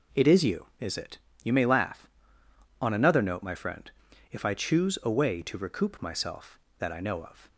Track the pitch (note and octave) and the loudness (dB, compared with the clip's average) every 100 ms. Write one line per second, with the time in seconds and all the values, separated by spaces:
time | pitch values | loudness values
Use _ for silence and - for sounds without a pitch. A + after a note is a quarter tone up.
0 | _ - C#3 F#3 C#3+ E2 - _ G#2 - | _ 2 6 6 4 -2 -10 _ -8 -8
1 | - - _ _ A2+ C3+ A#2+ C3 F2+ - | -12 -18 _ _ 0 2 4 2 0 -6
2 | - _ _ _ _ _ _ _ A#2+ G#2+ | -20 _ _ _ _ _ _ _ -2 2
3 | D3 D#3 F#2+ F2+ F#2+ F2+ F2+ E2+ - - | 4 4 2 -4 -6 -8 -8 -10 -16 -20
4 | _ - - - G#2 G2+ - D#3+ F#3+ - | _ -20 -16 -6 -4 -4 0 2 2 -2
5 | A#2+ A2+ D3 E2+ - F#2+ F#2+ - F#3+ - | -2 0 0 -2 -8 -8 -8 -4 -4 -4
6 | E2+ E2 F2 E2+ - - _ _ F2 E2 | -10 -6 -6 -8 -16 -20 _ _ -8 -4
7 | G2+ F2 D#2 - - | -4 -6 -8 -20 -20